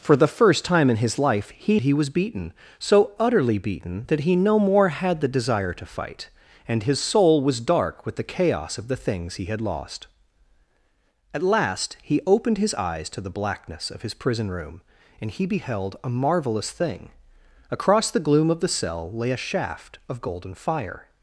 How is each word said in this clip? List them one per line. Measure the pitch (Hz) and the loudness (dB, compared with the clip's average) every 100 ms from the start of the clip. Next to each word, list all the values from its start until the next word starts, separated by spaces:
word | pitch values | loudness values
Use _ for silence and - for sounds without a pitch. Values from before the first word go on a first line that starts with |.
For | - | 4
the | 143 151 | 6 6
first | - 220 151 | 6 4 4
time | - 175 135 | 2 4 4
in | |
his | 107 117 - | 4 0 2
life | 139 104 - | 2 2 -2
he | - - 214 | -6 2 2
he | 127 | 4
was | 143 143 | 2 0
beaten, | 170 190 101 - - - - | -2 -2 -4 -10 -12 -20 -14
so | - 202 208 - | 4 4 4 0
utterly | 233 226 120 104 | 2 4 2 0
beaten | 104 85 85 90 127 | -2 -6 -6 -8 -2
that | 151 | 0
he | 147 | 2
no | 180 202 214 | 2 4 4
more | 196 202 190 | 4 4 2
had | 143 185 165 | 0 -2 0
the | 143 | 0
desire | 131 117 107 92 | -2 0 0 -2
to | - | -6
fight, | - - - - - _ _ - - | -10 -10 -10 -12 -18 _ _ -20 -4
and | 117 | -2
his | 104 135 | 0 -2
soul | - 220 175 156 | 0 4 6 4
was | 135 120 | 2 -2
dark | 117 170 87 - | 0 0 0 -6
with | - - | -8 -8
the | 147 | -8
chaos | - 175 92 76 - | -2 0 0 -6 -10
of | 110 | -6
the | - | -4
things | - 95 85 | -4 -4 -6
he | - | -8
had | 92 110 | -6 -4
lost. | 107 78 69 - - _ _ _ _ _ _ _ _ _ _ _ _ | -4 -4 -8 -16 -18 _ _ _ _ _ _ _ _ _ _ _ _
At | 147 185 | -4 0
last | 220 131 95 - - | 2 0 -4 -8 -10
he | - - - | -2 0 4
opened | 220 240 202 | 2 2 0
his | 208 | 0
eyes | - 90 82 80 | -2 -4 -4 -8
to | - | -8
the | 95 101 | -8 -4
blackness | 101 90 - 82 - | -4 -4 -8 -10 -10
of | - | -8
his | 110 | -10
prison | - 135 113 104 | -4 -2 -2 -2
room, | 90 78 92 _ _ _ _ | -6 -10 -16 _ _ _ _
and | 107 | -10
he | - | -4
beheld | 185 196 - 107 95 - | -2 -2 -2 -4 -4 -6
a | 135 | -4
marvelous | 123 139 175 131 110 - | -2 2 0 0 -2 -4
thing. | - 170 85 - - - - _ - _ | -4 -4 -4 -14 -20 -20 -20 _ -20 _
Across | 120 - 214 - | -2 4 4 2
the | 233 | -2
gloom | 151 147 160 | 4 4 4
of | 165 | 0
the | - | -2
cell | - 85 85 82 | -2 -4 -6 -8
lay | 113 120 | -4 -2
a | 127 | -4
shaft | - 190 101 78 - - - | -4 -4 -4 -8 -16 -20 -12
of | 120 | -8
golden | 101 87 92 | -6 -8 -10
fire. | 92 - 160 92 - - _ | -8 -4 -4 -6 -12 -18 _